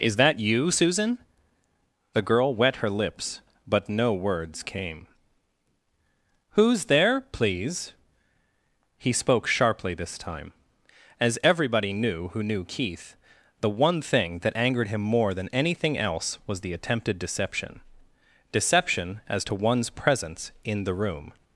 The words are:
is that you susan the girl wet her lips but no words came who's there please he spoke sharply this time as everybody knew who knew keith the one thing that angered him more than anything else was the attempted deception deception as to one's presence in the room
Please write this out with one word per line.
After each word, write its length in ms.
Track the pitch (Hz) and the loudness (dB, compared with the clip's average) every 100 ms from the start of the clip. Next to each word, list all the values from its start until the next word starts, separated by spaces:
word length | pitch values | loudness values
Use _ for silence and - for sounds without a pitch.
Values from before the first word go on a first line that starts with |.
is 140 | 117 | 0
that 240 | 104 143 147 | 4 4 4
you 320 | 107 113 165 | 0 2 2
susan 480 | - 175 185 214 247 _ _ _ _ _ _ _ _ _ | 2 2 2 -2 -4 _ _ _ _ _ _ _ _ _
the 100 | 113 | -4
girl 320 | 104 117 131 | 2 2 2
wet 220 | 110 127 - | 4 2 2
her 120 | 110 | -2
lips 520 | 101 85 - - - _ _ - | 0 -2 -4 -10 -10 _ _ 0
but 200 | 101 - | 0 2
no 280 | 107 120 | 0 0
words 480 | 98 98 87 80 78 | 0 -2 -2 -6 -10
came 440 | - 98 92 78 - _ _ _ _ _ _ _ _ _ _ _ _ _ _ | -10 -8 -8 -10 -18 _ _ _ _ _ _ _ _ _ _ _ _ _ _
who's 320 | - 220 233 | 4 4 4
there 360 | - 143 202 262 | 4 4 4 0
please 720 | - - 110 90 110 180 - _ _ _ _ _ _ _ _ _ _ _ | -6 -2 0 0 -4 -6 -10 _ _ _ _ _ _ _ _ _ _ _
he 160 | 127 | -2
spoke 320 | 117 - 120 | 0 4 2
sharply 480 | - - 120 107 95 | 2 2 2 2 -4
this 240 | 85 85 - | -6 -8 -8
time 360 | - 78 76 _ _ _ _ _ - _ | -10 -10 -12 _ _ _ _ _ -20 _
as 180 | 120 113 | 0 4
everybody 500 | 156 170 139 113 101 | 4 4 2 2 0
knew 360 | 101 117 82 90 | -2 -2 -2 -6
who 120 | 113 | -4
knew 240 | 107 104 | -4 -4
keith 500 | 87 - 113 85 - - _ - _ _ | -6 -6 -6 -6 -16 -20 _ -20 _ _
the 100 | 107 | -2
one 320 | 104 151 175 | 2 2 2
thing 380 | - 131 85 85 | 2 0 2 -2
that 180 | 113 113 | -2 0
angered 300 | 123 123 107 | 0 0 -2
him 140 | 107 | -2
more 340 | 104 117 107 | 0 2 2
than 140 | 92 92 | -2 -4
anything 500 | 123 160 170 160 143 | -2 -2 0 -2 0
else 400 | 104 80 - - - | -2 -2 -6 -8 -8
was 140 | 95 | -6
the 120 | 92 | -6
attempted 460 | 85 - 117 - 92 | -8 -2 -2 -2 -4
deception 600 | 87 - 98 - - - - - _ _ _ _ _ | -6 -4 -4 -6 -10 -16 -20 -20 _ _ _ _ _
deception 680 | 107 - 175 - - 87 107 - | -2 4 2 2 -4 -4 -10 -6
as 140 | 101 | -6
to 100 | - | -4
one's 360 | 101 107 123 117 | 0 2 0 -2
presence 600 | - - 135 78 80 - - | 0 0 2 -2 -10 -16 -12
in 200 | - 104 | -6 -4
the 120 | 98 | -2
room 360 | 90 104 78 60 - _ | -2 -4 -4 -12 -20 _